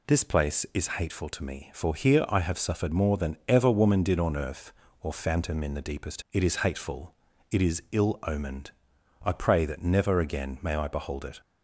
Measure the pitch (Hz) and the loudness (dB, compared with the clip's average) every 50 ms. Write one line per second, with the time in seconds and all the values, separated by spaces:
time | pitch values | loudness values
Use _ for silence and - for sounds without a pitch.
0 | _ - 147 143 - - - 85 76 76 - - - - _ 98 82 - - - | _ 4 2 2 2 2 2 2 2 2 -2 -4 -8 -4 _ -4 -4 -4 -4 -6
1 | 85 80 - - 80 76 - - 73 67 67 69 - - - - - 82 76 - | -6 -6 -6 -8 -10 -10 -8 -8 -8 -10 -10 -12 -14 -18 -10 -2 -2 -2 -2 2
2 | - 131 139 151 - - 107 95 85 85 87 - - - 87 - - 80 78 92 | 4 4 4 4 4 2 0 0 2 0 -2 -4 -2 -4 -2 -2 -2 0 2 2
3 | 101 101 101 95 90 78 76 - _ - 123 127 127 127 113 101 107 104 101 95 | 4 4 2 2 0 -4 -4 -6 _ 4 4 6 6 6 6 6 6 6 6 4
4 | 87 95 92 85 85 82 73 73 69 65 71 - - - _ _ _ _ _ _ | 4 2 2 2 2 0 0 -2 -4 -6 -8 -12 -16 -20 _ _ _ _ _ _
5 | - 80 - - - 90 82 85 82 - 80 78 76 73 71 73 71 - 73 73 | -10 -8 -8 -4 -4 -2 0 0 -2 -2 -4 -4 -4 -4 -6 -6 -6 -6 -8 -8
6 | - 78 - - - _ - 101 92 85 - - - 95 - - - - 65 65 | -8 -10 -12 -12 -16 _ -2 0 2 2 0 0 -2 -2 -2 -2 -8 -8 -8 -8
7 | 82 - _ _ _ _ _ _ _ _ - 95 92 85 82 82 - _ - 107 | -12 -16 _ _ _ _ _ _ _ _ 0 2 2 2 2 -2 -8 _ 0 2
8 | 104 107 107 - - - 78 73 71 67 67 67 67 - _ _ _ _ _ _ | 2 2 0 -2 -4 -4 -4 -4 -4 -6 -8 -10 -12 -14 _ _ _ _ _ _
9 | _ _ _ _ - 95 90 - - - 101 85 80 71 73 - 85 87 90 98 | _ _ _ _ -4 -4 -4 0 2 2 4 4 2 0 -4 -4 0 2 2 2
10 | 95 101 95 87 82 71 - 71 67 67 67 67 - 85 78 76 76 73 - 76 | 2 2 2 2 2 0 -2 -6 -6 -6 -8 -6 -6 -4 -2 -2 -4 -4 -4 -6
11 | - - 69 69 69 67 - - _ _ _ _ | -6 -6 -8 -8 -8 -12 -14 -16 _ _ _ _